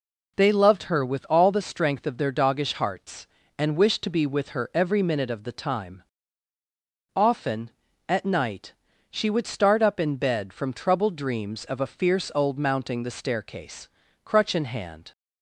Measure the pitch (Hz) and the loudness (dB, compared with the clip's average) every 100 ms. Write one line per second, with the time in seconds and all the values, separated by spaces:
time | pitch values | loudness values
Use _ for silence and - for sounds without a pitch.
0 | _ _ _ - 202 202 202 202 - 160 | _ _ _ 2 4 6 6 4 0 -2
1 | 127 135 - 160 185 202 - - 156 135 | 0 -4 2 4 6 2 -6 -2 0 0
2 | 151 123 139 131 135 139 143 - 117 92 | -4 -2 -2 2 0 2 -4 -2 -4 -4
3 | - - - _ _ - 151 151 214 - | -14 -20 -20 _ _ -4 -2 4 2 2
4 | 196 165 143 143 135 135 117 160 180 208 | -2 0 0 -2 -4 -6 -2 -2 0 2
5 | 180 147 127 110 110 - 151 120 92 90 | 2 0 -2 -4 -8 -8 -4 -4 -6 -16
6 | _ _ _ _ _ _ _ _ _ _ | _ _ _ _ _ _ _ _ _ _
7 | _ - 220 240 135 110 117 _ _ _ | _ 2 2 2 -2 -4 -8 _ _ _
8 | - 185 196 175 120 98 - _ _ _ | -2 -2 0 0 0 -4 -14 _ _ _
9 | _ - 214 214 226 - 202 214 214 - | _ -4 0 0 -4 2 4 6 2 2
10 | 151 139 135 113 95 - 135 - - 180 | -2 0 0 -2 -6 -6 -8 -4 0 2
11 | 208 160 139 117 101 110 - 131 131 - | 2 -2 -4 -2 -4 -8 -8 -6 -6 0
12 | 180 185 - 147 143 135 147 135 - 120 | 0 0 -2 0 0 0 -2 -2 -2 -4
13 | 120 - 143 117 - 95 76 - - _ | -4 -6 -4 -4 -6 -14 -14 -18 -20 _
14 | _ _ - 214 208 175 135 120 87 80 | _ _ 0 2 2 -2 -2 -6 -8 -12
15 | 82 _ _ _ | -20 _ _ _